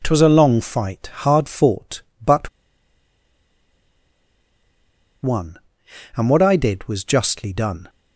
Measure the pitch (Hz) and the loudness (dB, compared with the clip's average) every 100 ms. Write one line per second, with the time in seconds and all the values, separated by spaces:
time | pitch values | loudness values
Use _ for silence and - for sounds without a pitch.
0 | - 156 156 156 147 117 - 127 98 95 | 0 4 6 6 6 4 0 -6 -6 -10
1 | - - 143 151 139 - 143 95 _ - | -18 -6 0 0 0 0 0 0 _ -18
2 | _ _ 117 147 - _ _ _ _ _ | _ _ 0 0 -2 _ _ _ _ _
3 | _ _ _ _ _ _ _ _ _ _ | _ _ _ _ _ _ _ _ _ _
4 | _ _ _ _ _ _ _ _ _ _ | _ _ _ _ _ _ _ _ _ _
5 | _ _ 131 117 82 82 _ _ _ - | _ _ -4 -4 -6 -18 _ _ _ -20
6 | - - 113 156 190 190 117 98 - 101 | -12 -4 0 2 2 2 0 -4 -8 -10
7 | - 135 - - 104 92 107 90 90 _ | -2 -2 -2 -8 -8 -6 -6 -6 -14 _
8 | _ | _